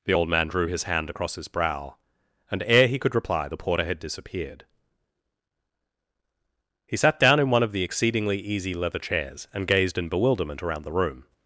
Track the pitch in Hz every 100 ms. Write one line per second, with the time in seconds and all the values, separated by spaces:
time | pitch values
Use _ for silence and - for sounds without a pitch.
0 | - 85 82 82 80 90 85 87 - 85
1 | 78 - 87 - - 87 82 73 69 -
2 | _ _ _ _ _ 101 113 120 127 131
3 | 123 117 - 82 73 80 - 85 82 87
4 | 78 - - 92 71 - - _ _ _
5 | _ _ _ _ _ _ _ _ _ _
6 | _ _ _ _ _ _ _ _ _ 117
7 | 151 - 131 147 139 120 117 101 90 -
8 | 117 113 104 101 98 104 92 87 87 -
9 | - 87 69 67 - 101 92 95 92 90
10 | 85 87 123 123 78 73 85 78 76 85
11 | 85 65 - _